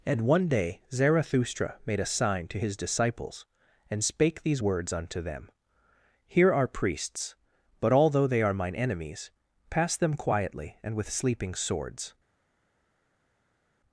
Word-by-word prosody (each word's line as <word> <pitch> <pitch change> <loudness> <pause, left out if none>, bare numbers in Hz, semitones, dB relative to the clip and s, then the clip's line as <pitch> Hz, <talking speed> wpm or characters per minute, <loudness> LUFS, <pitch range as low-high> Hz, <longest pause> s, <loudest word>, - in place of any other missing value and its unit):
And 115 - 0
one 160 +10 +4
day 85 - -1
Zarathustra 140 -1 +2
made - - -2
a - - -1
sign 95 -5 0
to - - -6
his 105 -4 -3
disciples, 115 +2 -2 0.5
and 105 0 -2
spake 155 +8 +2
these 145 -7 0
words 90 -4 -1
unto 85 +1 -6
them: 75 -7 -9 0.8
"Here 185 +1 +6
are 135 -2 +3
priests: - - -4 0.5
but - - +3
although 140 0 +6
they 120 -4 +2
are 100 -2 +3
mine 90 -1 -4
enemies, 100 -11 -5 0.4
pass 165 +1 +1
them 170 -4 +1
quietly 105 -9 -3
and 110 +1 -6
with 105 - -4
sleeping 115 -8 -1
swords! - - -4
115 Hz, 140 wpm, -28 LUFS, 95-145 Hz, 0.8 s, Here